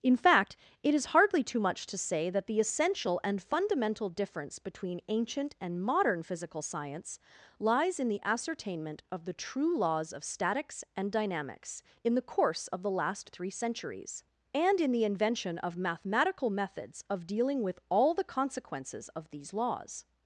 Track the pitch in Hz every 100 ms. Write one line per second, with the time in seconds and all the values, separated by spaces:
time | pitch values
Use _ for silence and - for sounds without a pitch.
0 | 254 247 359 269 202 - - _ 285 294
1 | - 320 403 349 - 240 196 - - 196
2 | - 160 175 190 - 214 214 - 339 392
3 | 190 180 202 196 - 320 415 330 214 220
4 | 208 170 196 165 143 - - - 185 175
5 | - 220 226 - 285 - 180 175 202 320
6 | 349 175 147 175 165 156 - 165 143 143
7 | - - _ - - _ 214 240 349 359
8 | 247 202 - 233 - 330 208 170 156 151
9 | _ 180 170 170 - 262 311 330 170 160
10 | 160 - - - 180 262 - - - -
11 | 196 220 214 165 139 - - - _ _
12 | 233 247 - - 240 165 - 180 202 185
13 | 156 202 - - 180 - 233 226 147 95
14 | - - _ _ _ 277 359 392 294 240
15 | 214 196 214 233 190 170 180 170 180 170
16 | 196 214 339 - 240 196 196 - 110 -
17 | - 196 170 208 254 285 196 - _ 190
18 | 285 339 370 - 269 - - 139 131 110
19 | - 165 156 147 143 202 240 160 - -
20 | - _